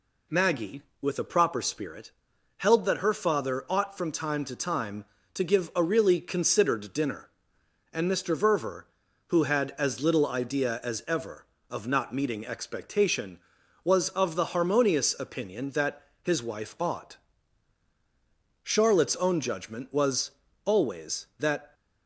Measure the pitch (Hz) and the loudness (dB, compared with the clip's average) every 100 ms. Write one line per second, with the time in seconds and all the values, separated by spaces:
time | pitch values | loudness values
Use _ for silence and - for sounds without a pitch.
0 | _ _ _ 160 190 139 101 135 _ _ | _ _ _ 0 0 -2 -6 -10 _ _
1 | 139 135 113 175 170 127 - - 92 82 | -4 -4 0 2 2 2 -4 -6 -12 -12
2 | - _ _ _ _ _ 196 226 190 170 | -18 _ _ _ _ _ 4 6 4 0
3 | 196 202 175 147 131 131 - 190 196 - | 0 0 0 0 0 -4 -2 -2 -2 -4
4 | 170 135 156 147 135 123 - 156 107 104 | -6 -4 -4 -4 -4 -6 -4 -4 -4 -8
5 | - _ _ - 170 190 170 185 165 226 | -14 _ _ -6 2 2 2 -2 2 4
6 | 208 180 175 175 170 - 170 113 101 147 | 4 2 0 -2 2 2 2 0 -4 -4
7 | 151 98 - _ _ _ _ _ _ 165 | -2 -4 -14 _ _ _ _ _ _ -2
8 | 175 185 - 151 214 196 110 87 - _ | 0 0 -2 2 2 2 -2 -10 -18 _
9 | _ _ _ 170 135 143 139 - 139 113 | _ _ _ 2 4 0 -2 -2 -2 2
10 | 151 160 143 127 123 139 123 113 123 113 | 2 4 2 0 -2 0 0 -2 -4 -6
11 | - 160 98 76 _ _ _ 120 107 139 | -4 -4 -4 -14 _ _ _ -8 -2 -2
12 | 120 127 139 107 110 120 - 104 - 208 | -2 -4 -4 -4 -6 -10 -8 -10 -4 0
13 | 202 - 101 87 _ _ _ _ 170 185 | 2 0 -6 -14 _ _ _ _ 2 2
14 | 175 185 185 160 160 175 180 214 226 151 | 2 0 0 0 -2 0 2 4 4 2
15 | - - 131 - 98 101 139 139 143 - | 0 -4 -8 -8 -8 -8 -4 -2 -2 -4
16 | _ _ - 160 117 107 107 - 170 98 | _ _ -2 -2 -2 -8 -10 -6 -4 -4
17 | - - _ _ _ _ _ _ _ _ | -10 -20 _ _ _ _ _ _ _ _
18 | _ _ _ _ _ _ - - 226 190 | _ _ _ _ _ _ -2 4 6 6
19 | 139 - 185 175 120 98 92 113 135 143 | 4 2 0 0 -2 -6 -8 -12 -4 0
20 | 139 127 - _ _ _ - 214 131 85 | 0 0 -6 _ _ _ 0 2 2 -4
21 | 80 - - _ 151 147 - _ _ _ | -8 -10 -10 _ -2 -2 -6 _ _ _